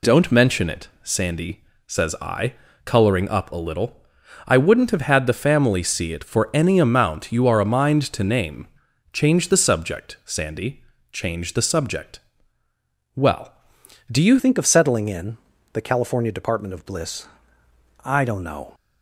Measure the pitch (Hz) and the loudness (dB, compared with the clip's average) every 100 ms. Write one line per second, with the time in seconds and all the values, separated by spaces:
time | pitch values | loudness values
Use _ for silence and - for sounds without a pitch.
0 | - 139 185 120 123 - 85 - - _ | 6 4 4 4 4 0 -4 -6 -16 _
1 | - - 90 85 87 107 _ _ _ - | -8 -4 -4 -4 -8 -12 _ _ _ -4
2 | 80 - - - 117 - _ _ - 120 | -2 -4 -10 -6 -6 -8 _ _ 0 4
3 | 107 92 98 98 - 87 82 80 113 - | 4 4 -2 -4 -4 -10 -8 -6 -6 -8
4 | _ _ _ - - 131 156 233 247 175 | _ _ _ -20 2 4 6 4 2 -2
5 | 135 135 127 117 143 151 135 92 87 - | 2 2 2 0 2 2 2 0 -2 -4
6 | 82 78 - 117 107 147 175 190 131 127 | -6 -8 -4 -2 0 2 2 4 4 2
7 | 104 78 - 117 123 110 101 123 143 151 | 0 -4 -4 0 2 2 2 0 2 0
8 | 139 - 95 123 82 73 - _ _ _ | -2 -4 -2 -2 -4 -10 -18 _ _ _
9 | _ - 147 175 - 196 - 85 82 67 | _ -2 2 2 2 2 2 0 -4 -12
10 | - - - - 78 78 104 - _ _ | -12 -20 -10 -8 -6 -6 -8 -8 _ _
11 | _ - 90 85 85 - - 165 131 73 | _ -8 -6 -6 -4 -4 0 -2 -2 -8
12 | - - _ _ _ _ _ _ _ _ | -12 -20 _ _ _ _ _ _ _ _
13 | _ - 135 - - _ _ _ _ - | _ 0 0 0 -10 _ _ _ _ -20
14 | - 123 185 262 262 254 - 165 156 117 | -4 2 4 6 4 2 4 4 4 0
15 | 104 92 98 110 _ _ _ 110 - 127 | -2 -6 -10 -12 _ _ _ -10 -2 -2
16 | 120 127 113 92 - 113 101 90 - 95 | 0 -2 -2 -4 -4 -4 -6 -12 -10 -10
17 | 82 - - _ _ _ _ _ _ _ | -8 -12 -16 _ _ _ _ _ _ _
18 | 131 139 127 101 85 73 - _ _ _ | -4 -2 -2 -4 -8 -10 -14 _ _ _